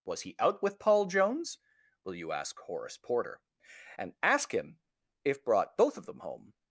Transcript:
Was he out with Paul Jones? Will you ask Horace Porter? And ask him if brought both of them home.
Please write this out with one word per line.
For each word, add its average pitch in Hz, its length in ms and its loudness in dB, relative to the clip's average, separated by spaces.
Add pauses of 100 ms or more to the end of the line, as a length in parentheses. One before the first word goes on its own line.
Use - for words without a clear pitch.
Was 87 160 -6
he 92 180 -12
out 190 220 2
with 196 180 -2
Paul 208 260 6
Jones? 202 520 0 (460)
Will 95 120 -8
you 82 160 -6
ask 73 280 -6
Horace - 380 -10
Porter? - 440 -4 (560)
And 92 260 -8
ask 277 300 2
him 82 260 -4 (460)
if 139 200 -2
brought 101 320 2
both 269 200 4
of 185 80 -16
them - 160 -14
home. 64 340 -12 (180)